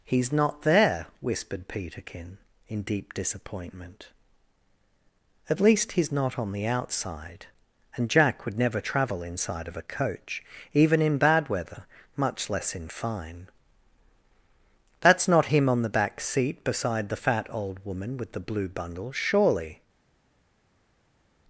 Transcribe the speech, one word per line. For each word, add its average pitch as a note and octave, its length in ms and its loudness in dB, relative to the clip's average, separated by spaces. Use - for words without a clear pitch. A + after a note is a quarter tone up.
"He's B2+ 280 0
not D3 320 0
there," D#3 440 4
whispered G2 480 -6
Peterkin, F2+ 720 -10
in G#2+ 140 -4
deep G2+ 320 -4
disappointment F#2 960 -8
"at D3+ 120 2
least G#3 300 6
he's D#3 200 0
not C3+ 280 0
on G#2 140 -2
the G2+ 120 -2
outside, F2 800 -4
and A#2+ 140 -2
Jack D3 360 4
would G#2+ 120 -4
never A2+ 240 2
travel A#2 400 -2
inside E2+ 460 -6
of E2+ 100 -10
a E2 60 -8
coach - 600 -6
even D#3 300 6
in D3+ 160 2
bad D3+ 300 4
weather, F2+ 360 -4
much - 340 -2
less G2 240 -2
in E2 140 -10
fine. F2+ 600 -8
That's F3+ 260 6
not D#3 260 6
him C#3 160 6
on A#2+ 140 4
the A2+ 60 -2
back G2+ 300 0
seat - 440 -2
beside A2+ 460 -2
the - 140 -6
fat A2 280 2
old G2 340 -6
woman G2+ 320 -6
with A2+ 140 -8
the G#2 80 -8
blue G2 300 -4
bundle, F2 420 -8
surely! B2 720 0